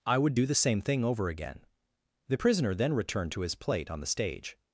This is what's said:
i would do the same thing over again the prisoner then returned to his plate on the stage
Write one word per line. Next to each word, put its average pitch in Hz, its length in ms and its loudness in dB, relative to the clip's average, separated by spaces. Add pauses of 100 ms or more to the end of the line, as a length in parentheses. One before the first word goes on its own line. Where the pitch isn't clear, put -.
i 120 120 4
would 139 180 4
do 123 120 4
the 143 100 -2
same 110 260 2
thing 135 220 0
over 113 260 0
again 76 360 -8 (600)
the 131 100 0
prisoner 160 400 2
then 127 180 0
returned 98 400 -2
to 98 80 -6
his 87 140 -4
plate 90 360 -4
on 78 100 -6
the 73 60 -8
stage - 500 -6 (160)